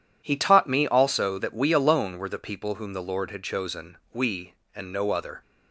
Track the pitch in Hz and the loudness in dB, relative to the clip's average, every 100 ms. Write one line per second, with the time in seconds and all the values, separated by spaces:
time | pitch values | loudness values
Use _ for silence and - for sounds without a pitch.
0 | _ _ - 143 - 196 - 131 147 127 | _ _ -6 -4 6 6 6 -2 2 4
1 | 135 - 98 95 110 110 147 156 139 160 | 4 2 -2 -2 -6 -2 2 4 4 4
2 | 98 87 95 95 - 101 104 101 104 95 | 0 -6 -8 -8 -8 -8 -6 -6 -6 -6
3 | 90 95 92 98 - 98 92 85 82 87 | -2 0 0 -4 -4 -2 -2 -6 -12 -20
4 | _ - 127 92 90 _ _ 104 92 98 | _ 0 0 0 -10 _ _ -12 -6 -2
5 | 104 87 80 78 _ _ _ | 0 0 -2 -14 _ _ _